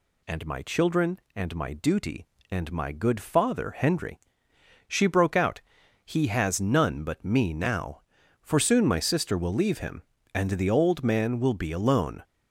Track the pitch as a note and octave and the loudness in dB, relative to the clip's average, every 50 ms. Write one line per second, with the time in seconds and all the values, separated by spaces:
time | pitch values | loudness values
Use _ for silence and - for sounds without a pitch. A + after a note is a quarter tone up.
0 | _ _ _ _ _ - E2+ D#2 - D#2 C#2 C2 - - - - E3 F3 E3+ F3 | _ _ _ _ _ -8 -8 -8 -6 -8 -8 -8 -8 -4 0 2 2 2 2 2
1 | F3 E3+ F#3 - _ _ _ G2+ F#2+ E2 E2 E2 C#2+ B1+ D2+ D2+ - C#3+ F#3+ G#3 | 0 0 -2 -8 _ _ _ -6 -6 -4 -4 -4 -4 -6 -6 -2 0 0 0 2
2 | - E2 A#1 - - _ _ _ _ _ F#2+ F#2 E2 D2+ E2+ E2 C#2+ C#2 D2+ D#2 | -2 -4 -10 -10 -14 _ _ _ _ _ -4 -4 -4 -4 -4 -4 -4 -6 -6 -2
3 | G2 A#2+ A#2+ G#2+ - - - E3 G3+ B3+ A3 - - G2 - - - D3 F3+ E3 | 0 0 0 -2 -6 0 2 2 2 2 -2 -4 -6 -8 -4 0 0 0 0 0
4 | - - E2+ _ _ _ _ _ _ _ _ _ _ _ - _ _ _ - - | -4 -10 -12 _ _ _ _ _ _ _ _ _ _ _ -20 _ _ _ 0 2
5 | G3 F#3+ - F#3 F3 D#3+ - F#3 E3 - - - _ _ _ _ _ _ _ _ | 2 4 6 4 4 4 4 0 0 0 -2 -6 _ _ _ _ _ _ _ _
6 | _ - - D#3 D#3 A2+ G2 B2 G#2+ F#2+ F#2 - G2 G2 B2 D#3+ D#3 F#2+ C2+ C#2+ | _ -4 0 0 0 2 2 0 0 0 0 0 0 2 2 2 2 2 -2 -4
7 | D#2 D#2 D#2+ _ - F2+ A2 C3+ A#2 E2+ D#2 D#2 F2 A#2+ A#2 F2 G1+ A#1 - - | -6 -8 -8 _ -4 0 2 2 2 0 -2 -2 -2 -2 -2 -4 -6 -8 -14 -16
8 | _ _ _ _ _ _ _ _ _ - D#3 D3 - - A#3 B3 A3 C#3 F#2 D#2+ | _ _ _ _ _ _ _ _ _ 0 0 2 4 4 4 4 6 4 2 2
9 | - - E3+ D#3+ - - G#2 F2 E2+ F2 F#2 C3+ G3 A3 D#3 - - - - - | 0 0 -2 -2 0 -2 -2 0 0 0 0 0 0 0 -2 -4 -6 -10 -10 -12
10 | _ _ _ _ _ _ - F#2+ G2 F#2+ G2 F2+ F#2+ F#2+ G#2+ C#3 E3 F3+ F3 E3 | _ _ _ _ _ _ -4 -2 -2 -2 0 0 2 2 4 4 4 2 0 0
11 | B2+ A#2 A2 A2 A2 A#2 B2 A#2 B2 C3+ A2+ F#2 F#2 D#2 D#2+ F2 G#2 B2+ C#3 A2+ | 0 0 2 2 0 0 -2 0 0 0 0 -2 -4 -4 -4 0 2 2 2 2
12 | D#2+ C2 A1+ G1+ - _ _ _ _ _ | 2 -2 -6 -12 -18 _ _ _ _ _